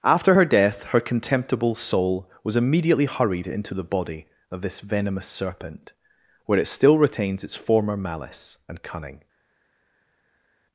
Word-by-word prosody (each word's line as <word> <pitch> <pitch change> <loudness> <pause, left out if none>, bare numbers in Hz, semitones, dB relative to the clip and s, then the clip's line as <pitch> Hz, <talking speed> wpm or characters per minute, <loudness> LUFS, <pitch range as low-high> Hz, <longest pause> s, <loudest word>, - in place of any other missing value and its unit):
After 185 +3 +4
her 185 0 +7
death 100 -8 +2
her 120 - +1
contemptible 120 -1 -2
soul 95 -5 0
was 110 +1 -2
immediately 145 +4 +2
hurried 95 -9 -2
into 100 +1 -6
the 95 - -6
body 85 -3 -6 0.2
of 90 0 -10
this 95 -2 -3
venomous 100 -2 -4
serpent, 95 -2 -2 0.5
where - - +1
it - - 0
still 150 +3 +6
retains 100 -10 0
its - - -7
former 105 -2 0
malice 85 -5 -4
and - - -14
cunning." 75 -4 -13
100 Hz, 140 wpm, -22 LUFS, 95-125 Hz, 0.5 s, her